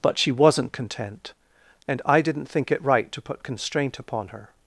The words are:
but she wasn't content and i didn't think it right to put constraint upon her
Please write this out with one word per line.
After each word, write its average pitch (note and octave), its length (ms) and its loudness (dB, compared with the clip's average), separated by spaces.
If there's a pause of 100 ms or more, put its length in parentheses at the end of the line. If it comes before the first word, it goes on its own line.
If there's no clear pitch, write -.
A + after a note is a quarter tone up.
but - 180 0
she - 140 0
wasn't C#3 420 4
content G#2+ 600 -10 (540)
and C3 180 -2
i D3+ 160 6
didn't D3 280 -4
think C#3+ 220 -2
it D#3 120 0
right C3+ 300 2
to C3+ 100 -12
put - 220 -10
constraint C3+ 560 -4
upon G#2+ 280 -6
her G#2+ 220 -16 (160)